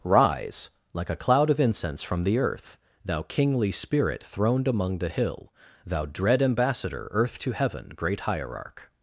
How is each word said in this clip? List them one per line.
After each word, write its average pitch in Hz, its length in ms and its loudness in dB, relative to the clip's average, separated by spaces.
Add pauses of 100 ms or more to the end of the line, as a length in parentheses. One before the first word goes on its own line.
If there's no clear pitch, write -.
Rise, 87 640 2 (240)
like 87 160 -4
a 82 60 0
cloud 143 340 4
of 139 100 2
incense 104 440 0
from 87 200 -2
the 101 140 2
Earth! - 400 -4 (280)
Thou 80 180 -2
kingly 135 480 2
Spirit 92 520 0
throned 123 440 0
among 95 300 0
the 87 120 -2
hill, 98 440 -4 (320)
Thou 80 200 -2
dread 101 380 2
ambassador 117 680 -2
Earth 117 280 0
to 127 140 -4
Heaven, 87 420 -4
Great 90 260 -2
Hierarch 65 680 -6 (120)